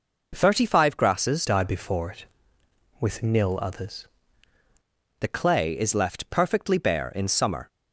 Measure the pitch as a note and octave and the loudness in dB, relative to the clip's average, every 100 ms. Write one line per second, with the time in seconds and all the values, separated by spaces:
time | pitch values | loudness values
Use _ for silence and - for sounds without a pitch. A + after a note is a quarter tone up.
0 | _ _ _ - F3+ G#3 A#3 F3 D3+ - | _ _ _ 2 2 4 4 4 4 4
1 | G#2+ F#2 - D#3 - G2 F#2+ F#2 - F#2 | 2 2 -2 -2 2 0 0 -4 -4 -4
2 | E2+ - - _ _ _ _ _ _ _ | -4 -10 -20 _ _ _ _ _ _ _
3 | G#2+ - A2+ A2+ G2 F#2 F#2+ - F#2+ - | -4 -2 0 2 2 0 -4 -6 -12 -12
4 | - _ _ _ _ _ _ _ _ _ | -20 _ _ _ _ _ _ _ _ _
5 | _ _ - - F3 D#3 E2 D#2+ G#2+ G#2 | _ _ -6 -2 0 2 0 -2 -2 0
6 | F#2+ - - - F3+ G#3+ - F#3 G#2 D#2+ | 0 -4 -4 -2 0 0 0 0 2 0
7 | B1+ F#2+ F#2+ - A2+ C#2+ - _ _ | -4 -4 -2 0 -2 -4 -10 _ _